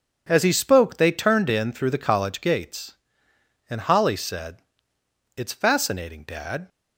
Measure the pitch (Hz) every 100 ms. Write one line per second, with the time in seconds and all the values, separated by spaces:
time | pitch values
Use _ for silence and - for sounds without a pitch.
0 | _ _ - 165 185 - - 269 220 -
1 | 165 165 214 220 165 110 113 - 131 131
2 | - 107 98 - 170 135 82 - - _
3 | _ _ _ _ _ _ _ 113 - 185
4 | 202 98 - 87 82 85 _ _ _ _
5 | _ _ _ - 120 - 214 269 - 92
6 | 82 80 76 80 76 135 185 _ _